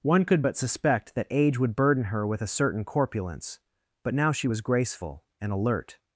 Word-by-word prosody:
One 180 +6 +5
could 180 -5 +4
but 140 - 0
suspect 125 -3 0
that - - -3
age 145 -1 +3
would 125 -4 +1
burden 135 -1 +3
her 105 +1 -3
with 110 +1 -3
a 110 - -3
certain 110 0 0
corpulence, 105 - -3 0.4
but 125 - -3
now 150 +3 +3
she 135 -2 -1
was 110 -4 0
graceful 105 - -2 0.2
and 105 0 -5
alert. 105 +2 -2
125 Hz, 195 wpm, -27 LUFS, 105-140 Hz, 0.4 s, One